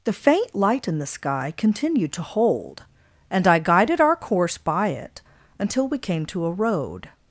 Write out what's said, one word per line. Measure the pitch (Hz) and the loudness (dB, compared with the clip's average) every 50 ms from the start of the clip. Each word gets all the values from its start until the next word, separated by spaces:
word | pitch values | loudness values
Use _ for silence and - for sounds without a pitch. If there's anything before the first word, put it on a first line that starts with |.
| _ | _
The | 233 202 | -4 -4
faint | - - 285 302 381 480 - - | 2 4 4 4 4 0 -2 -2
light | 202 196 202 240 277 - | 0 0 2 0 0 -2
in | - 165 | -4 -2
the | 151 143 | -2 -4
sky | 139 - - - 143 139 135 131 147 160 | -6 -10 -6 -4 -4 -4 -2 -4 -6 -4
continued | - - 220 208 - 285 320 339 247 170 143 - | 0 0 0 2 2 -2 0 0 0 0 -2 -4
to | - 160 | -8 -10
hold, | - - 214 233 220 143 107 87 67 67 - - _ _ _ _ _ _ _ _ _ | -6 -2 0 2 2 2 0 -4 -12 -16 -20 -20 _ _ _ _ _ _ _ _ _
and | 190 190 180 | -2 2 4
I | 190 170 170 | 4 4 4
guided | 156 - 170 180 208 - 339 330 | 4 4 4 4 4 4 4 4
our | 311 302 339 | 4 4 4
course | 330 - - 214 180 175 170 - | 0 -2 -2 0 0 2 0 -2
by | - _ 165 156 175 208 | -6 _ -4 -2 0 -2
it | 202 143 123 - - _ - _ _ _ _ _ _ _ - | -2 -4 -6 -10 -14 _ -20 _ _ _ _ _ _ _ -6
until | 202 202 - 254 262 | -6 -2 -2 -2 -2
we | 262 285 262 | -2 -4 -6
came | - - 175 160 156 | -4 -4 -4 -4 -4
to | - - 180 165 | -4 -4 -4 -4
a | 170 | -2
road. | 170 190 220 226 214 160 131 85 82 92 - - _ _ _ _ | -2 -2 -2 0 0 -2 -2 -6 -8 -12 -14 -18 _ _ _ _